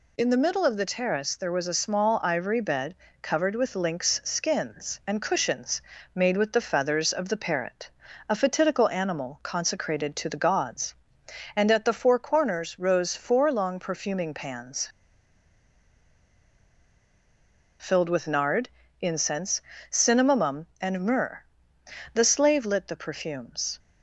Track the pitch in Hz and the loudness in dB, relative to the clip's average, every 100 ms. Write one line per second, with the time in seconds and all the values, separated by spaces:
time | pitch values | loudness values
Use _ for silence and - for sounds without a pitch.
0 | _ - 240 247 311 381 330 208 190 - | _ -2 2 4 4 2 2 2 -4 -2
1 | 240 147 139 - 180 180 175 170 - 208 | -2 -2 -2 -4 -2 -2 -2 -4 0 2
2 | 214 226 175 170 185 233 196 135 139 - | 2 2 0 0 0 -2 0 -2 -2 -10
3 | - _ - 160 185 220 254 190 175 170 | -20 _ -2 0 0 0 -2 0 -2 0
4 | - - - - 311 269 123 - - - | -2 -2 -4 -4 0 0 -2 -8 -12 -10
5 | - 208 - 359 - 131 - - - - | -4 -4 -2 0 0 -4 -6 -8 -8 -20
6 | - 180 185 185 214 240 - 147 139 151 | -12 0 2 2 0 0 0 0 2 0
7 | 160 - 185 214 - 147 113 _ - _ | 0 -4 -4 -4 -2 -2 -4 _ -20 _
8 | - - - 214 277 - 311 277 226 180 | -20 -20 -6 0 2 4 2 4 2 2
9 | 196 160 127 147 - 175 170 190 - 151 | -2 -4 -8 -10 -6 -2 -2 -4 -4 -2
10 | 147 - 160 151 165 190 131 - - - | -4 -4 -6 0 2 2 -2 -6 -10 -10
11 | _ _ - - - - 208 220 226 214 | _ _ -20 -18 -6 0 4 4 2 2
12 | 247 247 - 302 277 170 165 - 180 185 | 4 4 4 2 2 -2 -6 -2 2 2
13 | 175 - - 247 302 240 190 185 - 180 | 2 -6 0 4 4 2 -2 -4 -8 -6
14 | 202 190 160 143 143 123 127 127 - _ | -4 -4 -4 -6 -8 -10 -10 -8 -8 _
15 | _ _ _ _ _ _ _ _ _ _ | _ _ _ _ _ _ _ _ _ _
16 | _ _ _ _ _ _ _ _ _ _ | _ _ _ _ _ _ _ _ _ _
17 | _ _ _ _ _ _ _ _ - 185 | _ _ _ _ _ _ _ _ 2 2
18 | 175 170 - 147 143 185 247 _ _ _ | 4 0 2 0 2 0 -2 _ _ _
19 | 185 160 - 151 190 - - - - - | -4 -2 -2 -4 -4 -6 -8 -20 -6 0
20 | - 240 262 262 151 139 165 _ 190 185 | 4 6 6 4 2 -2 -12 _ -4 -2
21 | 190 262 160 - _ _ _ _ - - | 0 0 -2 -6 _ _ _ _ -20 -18
22 | - - 233 - 294 294 220 196 - 165 | -6 2 2 6 4 4 2 -2 -2 -8
23 | - 147 165 139 117 - - - _ _ | -8 -8 -8 -8 -10 -8 -8 -8 _ _